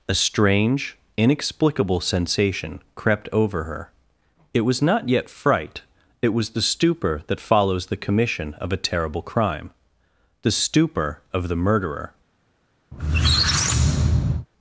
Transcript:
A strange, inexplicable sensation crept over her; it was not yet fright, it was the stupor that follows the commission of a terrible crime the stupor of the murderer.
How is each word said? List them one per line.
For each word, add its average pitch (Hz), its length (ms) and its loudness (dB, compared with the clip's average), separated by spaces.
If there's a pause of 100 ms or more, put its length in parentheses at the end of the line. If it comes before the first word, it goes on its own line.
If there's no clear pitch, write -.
A 117 60 0
strange, 107 800 2 (180)
inexplicable 117 840 0
sensation 90 800 -2 (140)
crept - 360 0
over 101 340 0
her; 80 260 -12 (600)
it 117 100 0
was 120 200 0
not 170 260 2
yet 120 220 0
fright, 92 540 -2 (400)
it 120 60 2
was 110 200 -2
the 113 120 -4
stupor 98 640 0
that 98 120 -4
follows 98 460 2
the - 160 -6
commission 101 540 -2
of 90 180 -6
a 95 80 -4
terrible 82 400 -4
crime 82 480 -4 (720)
the 113 100 2
stupor 92 720 0 (120)
of 87 160 -4
the 87 60 -2
murderer. 87 600 -2 (2500)